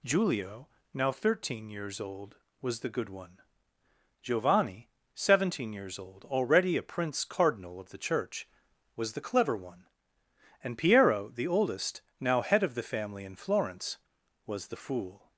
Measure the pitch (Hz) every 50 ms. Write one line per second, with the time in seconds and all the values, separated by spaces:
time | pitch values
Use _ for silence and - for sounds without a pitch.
0 | - 120 131 185 226 196 127 104 92 95 104 117 143 _ _ _ _ _ - 135
1 | 135 135 131 - - 214 226 220 - - 127 110 110 107 107 101 101 101 98 -
2 | 107 98 98 98 101 104 - _ _ _ _ _ - 127 117 - - 117 - 123
3 | 113 95 95 95 92 87 90 _ _ _ _ _ _ _ _ _ _ _ _ _
4 | _ _ _ _ - - 120 113 104 135 175 214 170 113 95 107 117 _ _ _
5 | _ _ _ - - - 196 185 196 185 - - 127 110 107 98 98 95 90 -
6 | 92 95 98 98 - - 139 131 127 120 147 180 180 185 170 117 - - - -
7 | 170 156 143 - - - - - 175 156 120 101 92 87 90 92 92 - - 98
8 | - - 165 135 92 - - - - _ _ _ _ _ _ _ _ _ _ -
9 | 113 110 - 139 - - - 254 233 151 117 98 90 90 90 87 - _ _ _
10 | _ _ _ _ _ _ _ _ _ - - _ - 123 120 - - 170 220 262
11 | 262 156 110 101 101 113 120 117 123 175 175 202 214 135 95 98 - - - -
12 | _ _ _ _ 131 127 127 123 113 - 196 214 196 151 120 120 113 - - 110
13 | 107 104 101 98 98 95 95 - - - 196 214 151 95 92 92 - - - _
14 | _ _ _ _ _ _ _ _ _ - 104 98 - - 113 - - - 135 120
15 | 98 92 95 - _ _ _